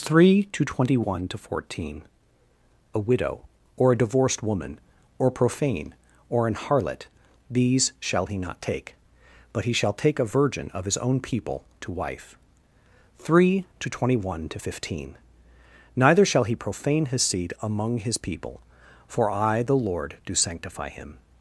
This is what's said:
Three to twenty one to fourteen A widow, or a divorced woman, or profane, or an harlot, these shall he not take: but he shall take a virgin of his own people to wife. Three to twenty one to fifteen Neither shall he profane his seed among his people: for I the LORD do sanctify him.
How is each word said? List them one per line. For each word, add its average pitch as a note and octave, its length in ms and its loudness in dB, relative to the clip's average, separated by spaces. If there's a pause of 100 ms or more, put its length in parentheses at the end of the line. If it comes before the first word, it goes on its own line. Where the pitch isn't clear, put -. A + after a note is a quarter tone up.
Three F#3+ 420 6
to - 200 -4
twenty B2+ 420 0
one F#2 220 -4
to F2+ 100 -10
fourteen D#2 640 -8 (880)
A A2 60 0
widow, G2 500 -2 (260)
or B2+ 160 4
a A#2 60 4
divorced B2+ 440 2
woman, G2+ 380 -4 (380)
or B2+ 120 2
profane, A#2 640 0 (360)
or A#2 180 2
an G#2+ 80 0
harlot, F#2 520 -2 (420)
these B2+ 500 2
shall F#2 260 -2
he G2 120 -6
not F2+ 240 -8
take: - 340 -6 (560)
but G#2+ 140 -4
he A#2+ 80 0
shall G#2+ 180 2
take D3+ 260 0
a C3 60 0
virgin A2+ 480 0
of F#2 140 -8
his G2 100 -2
own B2+ 240 0
people E2 460 -6 (160)
to - 100 -10
wife. D2+ 460 -8 (800)
Three F#3 480 4 (140)
to A#2+ 100 -8
twenty A#2+ 380 0
one D#2+ 200 -6
to - 120 -10
fifteen D#2+ 600 -8 (800)
Neither E3 300 6
shall B2 180 2
he A2+ 100 -2
profane D3 520 -2
his B2 160 -2
seed F2+ 400 -2
among A2 340 -2
his A2 220 -4
people: C2 420 -8 (460)
for A2 240 0
I A2 320 0
the C3+ 160 2
LORD F2 480 -4
do F#2 80 -6
sanctify D#2+ 560 -6
him. - 260 -18 (240)